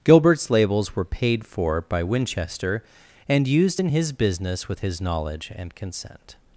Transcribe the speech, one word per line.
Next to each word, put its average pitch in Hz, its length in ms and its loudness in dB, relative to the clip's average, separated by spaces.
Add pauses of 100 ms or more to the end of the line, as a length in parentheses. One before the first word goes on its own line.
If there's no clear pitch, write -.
Gilbert's 160 460 6
labels 107 460 2
were 95 100 -2
paid 117 400 -2
for 82 360 -2
by 85 220 -4
Winchester 98 800 -4 (460)
and 139 180 2
used 170 320 2
in 185 100 -2
his 156 260 -2
business 92 560 -2
with 95 120 -6
his 92 220 -6
knowledge 80 540 -4
and 90 180 -12
consent. - 640 -14 (200)